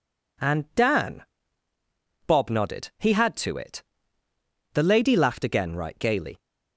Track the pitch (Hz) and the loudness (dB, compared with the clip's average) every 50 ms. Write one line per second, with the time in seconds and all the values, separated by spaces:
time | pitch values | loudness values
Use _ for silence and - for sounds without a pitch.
0 | _ _ _ _ _ _ _ _ 139 139 147 151 147 _ _ - 240 262 302 233 | _ _ _ _ _ _ _ _ -2 0 0 0 -2 _ _ 2 2 4 2 0
1 | 113 - - - - _ _ _ _ _ _ _ _ _ _ _ _ _ _ _ | -2 -4 -10 -16 -20 _ _ _ _ _ _ _ _ _ _ _ _ _ _ _
2 | _ _ _ _ _ - 160 143 117 - 113 110 104 - - - - - _ _ | _ _ _ _ _ 2 2 2 2 0 -2 -2 -2 -2 -4 -12 -12 -14 _ _
3 | - 220 208 202 233 226 - - - 95 76 65 58 - - - _ _ _ _ | 0 0 2 2 0 0 -2 -4 -6 -6 -6 -6 -10 -12 -16 -18 _ _ _ _
4 | _ _ _ _ _ _ _ _ _ _ _ _ _ _ _ 147 151 180 208 233 | _ _ _ _ _ _ _ _ _ _ _ _ _ _ _ 0 2 4 2 4
5 | 233 269 254 180 143 127 - - - 123 - 107 92 85 82 87 82 80 - _ | 4 4 4 4 4 2 0 -2 -6 -2 -2 -2 -2 -2 -4 -6 -6 -8 -8 _
6 | - 113 110 95 78 76 - _ _ _ _ _ _ _ _ | -2 -2 -2 -2 -4 -8 -14 _ _ _ _ _ _ _ _